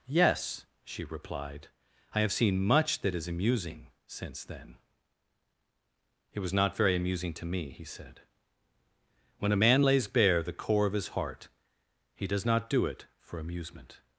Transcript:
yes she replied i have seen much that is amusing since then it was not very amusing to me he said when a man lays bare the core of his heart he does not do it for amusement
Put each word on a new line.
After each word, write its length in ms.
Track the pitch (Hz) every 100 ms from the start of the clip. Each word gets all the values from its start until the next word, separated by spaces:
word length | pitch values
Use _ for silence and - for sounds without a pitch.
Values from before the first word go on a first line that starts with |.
| -
yes 580 | 156 160 78 - - - _
she 200 | - -
replied 640 | 76 76 - 73 71 73 - _ _ _ _
i 80 | 107
have 100 | 107
seen 320 | - 110 95
much 380 | 98 139 151 -
that 140 | 101
is 120 | 85 82
amusing 640 | 85 104 123 87 78 65 _
since 380 | _ - 76 67
then 340 | - 73 60 60 _ _ _ _ _ _ _ _ _ _ _ _ _ _ _
it 60 | 104
was 140 | 92
not 220 | 98 98
very 200 | - 101
amusing 380 | 90 90 90 85
to 100 | 80
me 260 | 85 92 73
he 140 | 69
said 360 | 80 - 69 - _ _ _ _ _ _ _ _ _ _ _ _
when 120 | 101
a 60 | 101
man 260 | 113 135
lays 260 | 139 135 110
bare 340 | 123 101 85
the 100 | 80
core 340 | - - 107 104
of 80 |
his 140 | 101 -
heart 400 | 95 73 - - _ _ _ _ _ _
he 140 | _ 95
does 160 | 101
not 260 | 113 113 110
do 160 | 135 82
it 200 | 67 - _
for 200 | - 85
amusement 600 | 80 87 85 - 67 - _